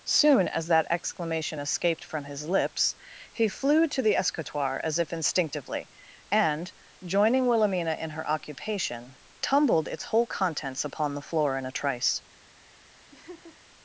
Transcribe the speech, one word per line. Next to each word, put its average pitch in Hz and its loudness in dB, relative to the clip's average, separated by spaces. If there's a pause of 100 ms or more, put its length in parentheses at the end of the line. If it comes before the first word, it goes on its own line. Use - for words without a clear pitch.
Soon 269 4
as 165 -2
that 165 4
exclamation 165 -2
escaped 160 -2
from 147 -6
his 143 -8
lips, 160 0 (380)
he 220 2
flew 302 4
to 269 -2
the 214 4
escritoire 143 -2
as 156 -2
if 170 0
instinctively, 151 -2 (420)
and, 175 0 (320)
joining 214 2
Wilhelmina 202 2
in 160 -4
her 151 -6
occupation, 143 -4 (280)
tumbled 240 2
its - -6
whole 233 2
contents 151 -4
upon 147 -4
the 143 -8
floor 147 0
in 131 -4
a 131 -6
trice. - -2 (1600)